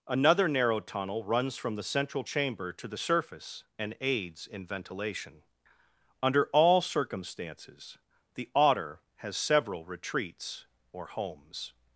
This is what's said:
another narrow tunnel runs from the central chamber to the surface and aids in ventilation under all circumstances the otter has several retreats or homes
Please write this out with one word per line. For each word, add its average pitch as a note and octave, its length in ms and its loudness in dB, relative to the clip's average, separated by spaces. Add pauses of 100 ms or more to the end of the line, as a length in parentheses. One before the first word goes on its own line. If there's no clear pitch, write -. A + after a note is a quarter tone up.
another D#3 400 6
narrow B2 320 4
tunnel G2 440 -4
runs B2 340 0
from A2 180 -4
the G#2 80 -4
central C#3 400 -2
chamber G#2 500 -4
to - 160 -12
the G2+ 100 -8
surface - 680 -4 (140)
and G#2+ 220 -6
aids A2 460 -4
in G2 200 -10
ventilation F#2+ 760 -8 (800)
under C3 300 4
all F3 280 8
circumstances - 1160 -6 (360)
the B2 200 -8
otter G#2+ 460 4 (160)
has G2+ 200 -8
several G#2+ 480 2
retreats - 840 -6 (260)
or F2+ 160 -10
homes D#2+ 680 -10 (240)